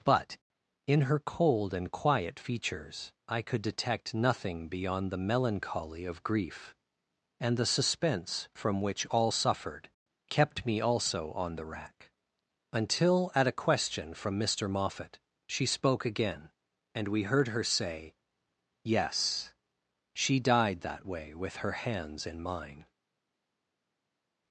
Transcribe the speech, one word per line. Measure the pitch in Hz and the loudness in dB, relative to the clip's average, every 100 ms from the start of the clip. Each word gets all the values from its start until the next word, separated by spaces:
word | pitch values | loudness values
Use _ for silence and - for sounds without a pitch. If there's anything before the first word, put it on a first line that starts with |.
But, | - 127 - - _ _ _ _ - | 6 4 2 -14 _ _ _ _ 2
in | 151 | 4
her | 131 147 | 4 2
cold | - - 170 113 101 | 0 2 4 4 2
and | 92 90 | -2 -4
quiet | - 147 131 85 - | 0 2 2 0 -8
features, | - 120 - 90 78 - - _ - | -6 -4 -4 -8 -10 -14 -16 _ -6
I | 117 | -6
could | - 117 | -2 -2
detect | 104 - - 107 - | -2 -4 -2 -2 -2
nothing | 113 123 117 101 85 82 | 2 2 2 -4 -6 -6
beyond | 92 92 95 95 | -4 -2 0 -2
the | 92 | -2
melancholy | 95 123 123 101 - 90 80 82 | 0 2 2 -2 -4 -6 -6 -8
of | 90 85 | -8 -6
grief; | - 110 80 - - _ _ _ _ _ _ _ | -2 0 0 -8 -18 _ _ _ _ _ _ _
and | 120 120 | -2 0
the | |
suspense | 117 - - - 170 101 85 - - | 2 2 0 0 0 0 -4 -10 -10
from | - 113 98 | -4 0 0
which | 101 95 - | 0 -2 0
all | 117 113 | 2 2
suffered, | - 127 101 - - - _ _ _ _ | 2 0 0 -4 -12 -18 _ _ _ _
kept | - 147 - 123 | 2 2 2 -2
me | 107 | 0
also | 113 120 - 90 78 | 2 2 0 -2 -4
on | - 87 80 | -4 -4 -4
the | 80 | -8
rack, | 76 80 _ - _ _ _ _ _ _ | -10 -12 _ -20 _ _ _ _ _ _
until | 117 107 - 175 180 180 | -2 0 4 6 4 4
at | 135 127 | 4 2
a | - | 2
question | - 139 - - 80 | 2 2 2 -4 -8
from | 82 107 98 | -6 -2 0
Mister | 110 - 101 | 0 0 0
Moffat | 98 98 - 92 - _ _ - | 0 -2 -4 -14 -14 _ _ -8
she | - 131 | -2 -2
spoke | - 139 127 123 | 2 2 2 0
again, | 107 107 78 76 _ _ _ _ | 0 0 -2 -12 _ _ _ _
and | 117 101 | -4 0
we | 107 | 0
heard | 98 135 120 | 2 2 2
her | 113 | 0
say: | 107 - 98 80 80 _ _ _ _ _ _ _ | 0 0 -2 -6 -12 _ _ _ _ _ _ _
"Yes, | 113 110 78 - - - - _ _ _ _ _ _ | 0 0 2 -2 -2 -4 -8 _ _ _ _ _ _
she | - - 135 | -4 2 4
died | 123 120 110 87 | 6 6 6 0
that | 85 78 95 | -6 -8 -8
way, | 85 76 | -8 -8
with | 80 95 - | -6 -6 -4
her | 104 | -4
hands | - - 104 78 76 85 | -2 -4 -4 -6 -8 -8
in | 82 | -6
mine. | 87 87 76 73 - _ _ _ _ _ _ _ _ _ _ _ _ _ _ _ _ | -6 -6 -8 -16 -20 _ _ _ _ _ _ _ _ _ _ _ _ _ _ _ _